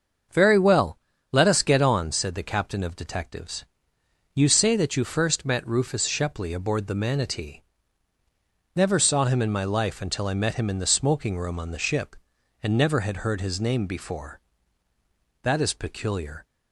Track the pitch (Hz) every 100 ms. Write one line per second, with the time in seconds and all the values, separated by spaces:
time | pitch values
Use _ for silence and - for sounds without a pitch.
0 | _ _ _ - 202 208 190 175 87 -
1 | _ _ _ 131 175 185 - 135 139 104
2 | 82 - 98 90 85 104 95 104 87 87
3 | 87 92 - - - - - _ _ _
4 | _ _ _ - 143 - 220 226 156 -
5 | 120 - 165 - 135 123 - 120 127 123
6 | - - 147 - 87 90 98 107 101 101
7 | 110 139 127 - 76 71 _ _ _ _
8 | _ _ _ _ _ _ _ 170 190 190
9 | - 143 131 127 110 101 95 107 107 -
10 | 92 - 101 98 110 - 110 95 90 -
11 | 135 147 113 90 87 85 82 82 - 147
12 | 101 - _ _ _ _ 110 113 151 147
13 | 98 90 113 104 98 90 113 127 95 90
14 | - 85 82 - _ _ _ _ _ _
15 | _ _ _ _ 127 151 131 - 107 -
16 | 110 98 73 76 _ _ _